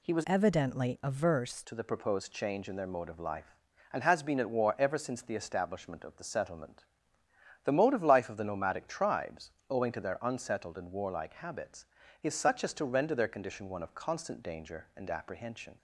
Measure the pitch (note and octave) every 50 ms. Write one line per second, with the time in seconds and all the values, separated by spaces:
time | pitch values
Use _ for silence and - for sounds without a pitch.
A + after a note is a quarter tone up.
0 | _ - E3+ E3 D#3+ - F#3 G3 G#3 G#3+ E3 D#3+ C#3 B2+ - C3+ B2+ B2 B2 -
1 | - C#3 C3 C3+ D#3 E3+ D#3+ C3 A#2+ - - - - - A#2+ A2+ A2 - A#2 -
2 | - A2+ G2+ F#2+ - - - - A2+ G#2 G2 G2 F#2 A2 F#2+ G2 F#2+ F#2 F#2 F2
3 | E2+ D#2+ D#2+ E2+ E2+ D#2+ D2+ D#2 - - - _ _ _ _ _ - _ - C3+
4 | B2 D#3+ F3+ D#3+ C#3+ D3+ D3 C3 A#2+ G2+ A2+ A2+ G#2+ G#2 - - C3+ C#3 D3+ C#3+
5 | - - B2 A2+ - - A2+ G#2 - - - G2 F2+ E2 F#2 - - - E2+ D#2
6 | - D2+ - _ - - - A2+ G2 F2 E2+ D#2+ D2 - - - _ _ _ _
7 | _ _ _ _ _ _ _ _ - - - _ _ C#3+ C#3 D#3+ G#3 C4 C#4+ A3
8 | E3+ D3+ C3 C3 A#2+ - G#2+ G2+ G#2+ G#2 G#2 G2 G2 F#2+ F#2 F#2 - - - -
9 | F#3+ G#3 C#3+ E2+ C#2 - - - - - _ _ _ _ C#3 B2+ B2 A#2+ A#2 A#2
10 | F#2 F#2+ F2+ - - A#2+ C3 B2 - - G#2+ G2 - F2+ E2 F#2+ F2+ F2 F#2 G2
11 | G2+ F#2+ F#2 E2 D#2 - - - F3+ E3+ D3+ G#2+ C#2 - - - - _ _ _
12 | - - - _ - D#3 - - - - - - - - - - D#3 B2+ B2 C3
13 | C#3+ D#3+ D#3 A#2+ A2 G2+ - G#2+ F#2+ F#2+ - - G2+ F#2+ F#2+ F2+ E2 - _ -
14 | - - E3 D#3+ - - - - - F2 E2 D#2+ D#2 - E2+ D#2+ - _ _ -
15 | G2 F2+ E2+ D#2 - - F#2 - A#2+ A#2 A2+ - - C#2 D#2 _